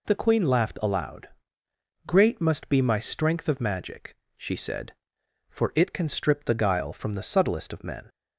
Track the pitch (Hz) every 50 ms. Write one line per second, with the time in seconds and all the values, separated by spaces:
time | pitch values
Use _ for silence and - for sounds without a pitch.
0 | _ - 202 - - 226 226 226 190 143 131 123 110 - - - - 104 98 90
1 | 73 64 69 - - - - _ _ _ _ _ _ _ _ _ _ _ _ _
2 | _ - 165 190 208 226 220 _ 165 160 151 - - - 143 135 131 123 110 104
3 | - - - - 156 156 165 170 - - 139 - 123 107 98 90 - - - -
4 | _ - - _ _ _ _ _ - - 92 - - - 52 50 58 - - _
5 | _ _ _ _ _ _ _ _ _ _ _ - 117 - _ 151 180 - - -
6 | 170 147 - - - 151 143 - - - 117 113 110 98 92 90 73 73 76 -
7 | - 107 104 98 - - - 190 185 - 87 78 - - - - - 92 67 55
8 | - - _ _ _ _ _